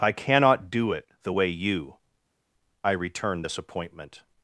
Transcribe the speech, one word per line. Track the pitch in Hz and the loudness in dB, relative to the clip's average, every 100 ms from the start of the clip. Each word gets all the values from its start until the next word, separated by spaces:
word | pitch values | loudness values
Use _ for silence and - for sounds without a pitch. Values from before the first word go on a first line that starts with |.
"I | 104 | 0
cannot | 107 - 139 139 131 92 | -2 2 6 6 4 0
do | 117 113 | -2 -2
it | 80 _ _ | -4 _ _
the | 101 | -4
way | 92 92 | 0 0
you. | 85 101 92 69 - _ _ _ _ _ _ _ _ | 0 -2 -2 -6 -18 _ _ _ _ _ _ _ _
I | 101 | -2
return | 95 87 - 107 90 | -2 -4 -4 -4 -2
this | 80 - | -4 -8
appointment." | 80 92 85 82 73 - _ _ | -8 -10 -10 -12 -18 -20 _ _